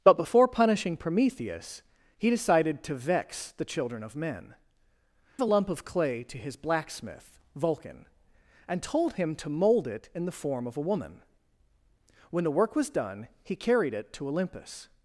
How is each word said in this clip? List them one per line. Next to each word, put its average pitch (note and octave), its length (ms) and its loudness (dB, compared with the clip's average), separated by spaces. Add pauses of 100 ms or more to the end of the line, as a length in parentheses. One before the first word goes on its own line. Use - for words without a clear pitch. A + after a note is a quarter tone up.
But F#3 140 10
before A#3+ 300 6
punishing A3 500 2
Prometheus D#3+ 840 -2 (340)
he A3 120 2
decided D#3+ 540 2
to D3+ 100 -6
vex C#3 640 -4
the D#3+ 80 -2
children A#2+ 380 -4
of A2 120 -12
men. C#3+ 380 -8 (880)
A G#3+ 100 2
lump G3+ 200 4
of - 160 -6
clay C3+ 360 0
to - 140 -14
his A#2 220 -10
blacksmith, - 840 -6 (160)
Vulcan, C#3 520 -4 (600)
and F3+ 140 -2
told D#4+ 320 0
him D#3+ 220 -2
to - 120 -10
mold F3 400 2
it A2 260 -8
in F3 120 -4
the F3 60 -4
form B2+ 340 -6
of A#2+ 100 -8
a D3 60 -4
woman. D3+ 400 -4 (1080)
When F3 140 -2
the D#3+ 60 2
work G3 260 2
was D4+ 140 0
done G#2+ 380 -4 (140)
he F#3+ 140 -6
carried G#3+ 380 2
it G#2+ 200 -6
to C#3 140 -8
Olympus. - 600 -6 (160)